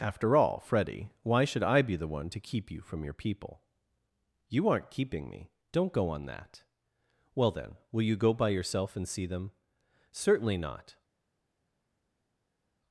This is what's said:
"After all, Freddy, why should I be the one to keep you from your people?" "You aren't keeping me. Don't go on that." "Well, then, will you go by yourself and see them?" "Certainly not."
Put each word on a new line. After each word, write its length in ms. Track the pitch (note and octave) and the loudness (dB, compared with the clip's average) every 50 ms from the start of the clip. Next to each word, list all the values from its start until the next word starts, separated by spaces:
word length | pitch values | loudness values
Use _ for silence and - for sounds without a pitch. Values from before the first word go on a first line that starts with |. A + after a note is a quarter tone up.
"After 340 | - - - - - A2 C3+ | -4 -4 -2 0 2 4 6
all, 240 | D3+ A#2+ C2 G1+ - | 6 6 4 2 -6
Freddy, 520 | - - - G#2+ F#2+ D2 G1+ - G#2+ - _ _ | -4 2 2 2 2 2 -4 -10 -12 -14 _ _
why 200 | _ A2+ A#2 B2 | _ 2 2 2
should 200 | C#3 C#3+ - A#2+ | 2 2 0 0
I 180 | G2 F#2 B2 C#3+ | 2 4 4 4
be 160 | C3+ A#2 F#2 | 4 2 0
the 100 | D#2 E2 | -2 -2
one 240 | D#2 D2+ D2 D2 E2+ | -4 -4 -6 -6 -6
to 100 | - G#2 | -8 -10
keep 300 | - - - A2+ F#2+ - | -10 -4 -6 -6 -4 -6
you 120 | D#2+ D#2+ | -12 -12
from 220 | - - - D#2+ D2+ | -10 -10 -8 -8 -8
your 120 | C#2+ D2 | -8 -10
people?" 480 | - - A2 G2 - - - - - _ _ _ _ _ _ _ _ _ _ _ _ _ _ _ _ _ | -6 -4 -4 -4 -4 -8 -16 -16 -16 _ _ _ _ _ _ _ _ _ _ _ _ _ _ _ _ _
"You 220 | _ A2 C3+ G3 A3 | _ -2 2 2 4
aren't 220 | D3+ F#2+ - - | 2 2 -2 -6
keeping 360 | - - C3+ B2+ - D#2+ C#2 | -4 -4 -4 -4 -4 -8 -6
me. 220 | A#1+ G1+ G1+ - - _ _ _ _ | -8 -12 -14 -16 -20 _ _ _ _
Don't 220 | - E3 F#3 F#3 - | 0 0 0 2 0
go 160 | A#2+ F#2+ E2+ | 0 0 0
on 160 | D#2 D2 C#2+ | -2 -4 -6
that." 400 | C2 A1+ G1+ - - - - _ _ _ _ _ _ _ _ _ _ _ _ _ _ _ | -8 -10 -12 -14 -18 -20 -20 _ _ _ _ _ _ _ _ _ _ _ _ _ _ _
"Well, 200 | C3+ B2 A2 F2 | 2 2 2 2
then, 240 | - - - - - _ _ - | -2 -10 -10 -16 -20 _ _ -2
will 100 | A2+ A2+ | 0 2
you 140 | A2 A2 | 2 2
go 160 | F#2+ A2+ A2 A2+ | 4 4 4 4
by 160 | A#2 A#2 G#2+ | 4 2 2
yourself 480 | G2+ F#2 F2+ - - G2 F#2+ F#2+ - | 2 0 0 0 -2 -2 -2 -2 -4
and 100 | G2 F#2 | -8 -6
see 180 | - - - F#2 | -6 -4 -6 -4
them?" 280 | F2 F#2 F2+ F#2 G2+ _ _ _ _ _ _ _ _ _ _ _ _ | -4 -4 -6 -6 -8 _ _ _ _ _ _ _ _ _ _ _ _
"Certainly 460 | - - - G3 G3+ - A2+ A2 G2 | -12 -2 2 2 2 4 2 0 0
not." 400 | F2 E2 C#2+ A1+ G1+ - - - _ _ _ _ _ _ _ _ _ _ _ _ _ _ _ _ _ _ _ _ _ _ _ _ _ _ _ _ _ _ _ _ _ _ _ _ _ _ _ | 0 -2 -6 -8 -10 -16 -20 -20 _ _ _ _ _ _ _ _ _ _ _ _ _ _ _ _ _ _ _ _ _ _ _ _ _ _ _ _ _ _ _ _ _ _ _ _ _ _ _